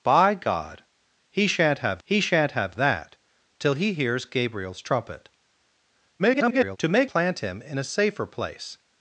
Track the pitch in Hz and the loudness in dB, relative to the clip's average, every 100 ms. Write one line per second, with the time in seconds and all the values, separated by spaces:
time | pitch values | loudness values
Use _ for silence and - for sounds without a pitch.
0 | 127 147 190 196 113 85 78 78 _ _ | 4 6 4 2 -2 -2 -6 -16 _ _
1 | _ _ _ - 202 - 160 139 117 92 | _ _ _ -2 0 2 2 2 -2 -6
2 | - 202 - 170 147 123 98 104 139 90 | -2 0 2 2 2 -2 -4 0 0 0
3 | 73 - _ _ _ _ 147 139 214 165 | -6 -20 _ _ _ _ 0 0 -2 0
4 | 123 123 - 127 123 107 92 92 - 127 | -2 -2 -2 -2 -2 -4 -10 -10 -2 -2
5 | 110 78 - _ _ _ _ _ _ _ | -2 -16 -18 _ _ _ _ _ _ _
6 | _ _ 202 254 240 254 98 98 160 214 | _ _ 2 4 2 2 0 0 2 2
7 | 277 170 180 175 101 92 - 135 135 - | 2 0 0 -2 -6 -6 -8 -6 -4 0
8 | 208 202 104 - 90 - - - _ _ | 0 0 -8 -6 -8 -8 -16 -18 _ _